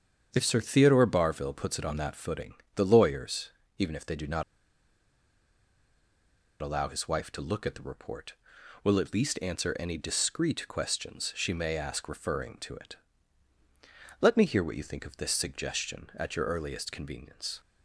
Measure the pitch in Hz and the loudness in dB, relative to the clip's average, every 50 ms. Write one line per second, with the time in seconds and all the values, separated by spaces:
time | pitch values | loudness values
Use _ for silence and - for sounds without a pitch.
0 | _ _ _ _ _ _ - 131 - - - 117 - - - 143 139 143 135 127 | _ _ _ _ _ _ 0 0 2 2 0 0 0 4 6 8 8 10 10 8
1 | 127 104 - 90 82 80 78 - 71 - - - - - - - - - 73 76 | 6 6 6 4 4 4 2 -2 -4 -6 -4 -4 -6 -4 -4 -4 -4 -4 -2 -2
2 | 151 - - - - - 82 - - 101 - - _ _ _ - 101 92 113 117 | -4 -4 -6 -6 -6 -6 -4 -6 -6 -12 -16 -20 _ _ _ 0 6 8 10 10
3 | 101 78 69 67 62 - - - - - _ _ _ _ _ - 101 82 78 71 | 10 8 4 -2 -6 -6 -8 -8 -8 -12 _ _ _ _ _ -2 -2 -2 -2 -8
4 | - - 82 73 78 71 82 80 76 _ _ _ _ _ _ _ _ _ _ _ | -6 -6 -6 -6 -4 -2 -2 -2 -4 _ _ _ _ _ _ _ _ _ _ _
5 | _ _ _ _ _ _ _ _ _ _ _ _ _ _ _ _ _ _ _ _ | _ _ _ _ _ _ _ _ _ _ _ _ _ _ _ _ _ _ _ _
6 | _ _ _ _ _ _ _ _ _ _ _ _ 73 73 73 71 71 67 - - | _ _ _ _ _ _ _ _ _ _ _ _ -6 -4 -2 -2 -2 -2 -4 -6
7 | - - 80 78 76 - - - 73 71 104 107 - - - - - - - _ | -2 -2 -2 -2 -2 -6 -10 -10 -4 -4 -4 -2 -2 -6 -6 -6 -12 -12 -12 _
8 | - - - - - - - _ _ - - - - - - - _ 101 101 98 | -10 -10 -10 -10 -12 -16 -20 _ _ -20 -20 -20 -20 -20 -20 -2 _ 2 4 4
9 | 80 - - 101 143 - - - - 92 85 - - 87 - - 85 87 82 80 | 2 0 0 0 0 0 -2 -4 -4 -6 -4 -2 -4 -4 -2 -4 -4 -4 -6 -6
10 | - 82 - - - - _ - 165 165 - - - _ - - - - - - | -6 -4 -2 0 0 -2 _ 0 -2 0 0 -4 -6 _ -4 -4 -2 -2 -4 -6
11 | - - - - - - - - - - 90 82 85 80 80 78 73 71 - - | -6 -12 -10 -8 -8 -8 -4 -4 -4 -2 -2 -2 -2 -2 -2 -2 -4 -4 -6 -8
12 | - - 73 - - - 76 69 64 60 - - - - - - - _ - _ | -8 -8 -12 -6 -4 -4 -2 -2 -4 -8 -12 -14 -12 -12 -12 -14 -14 _ -20 _
13 | _ _ _ _ _ _ _ _ _ _ _ _ _ _ _ _ - - - - | _ _ _ _ _ _ _ _ _ _ _ _ _ _ _ _ -20 -20 -20 -20
14 | - - - _ - 226 - 233 214 151 - 101 87 73 55 - 73 - 73 71 | -20 -20 -4 _ 4 6 6 6 4 4 4 0 0 0 -4 -6 -6 -8 -8 -8
15 | - 76 - - - 78 - - - 73 - - 71 65 - - - - - - | -10 -12 -10 -8 -4 -2 -2 -2 -2 -4 -4 -6 -6 -4 -4 -4 -4 -6 -8 -12
16 | - - - - 76 - - - 65 - 85 85 76 71 65 - - - - - | -14 -16 -8 -8 -8 -4 -2 -2 -2 0 -2 -2 -4 -6 -8 -8 -10 -10 -8 -10
17 | 76 69 69 60 64 - - _ - - - - _ _ _ _ | -8 -8 -10 -12 -12 -18 -16 _ -10 -10 -10 -10 _ _ _ _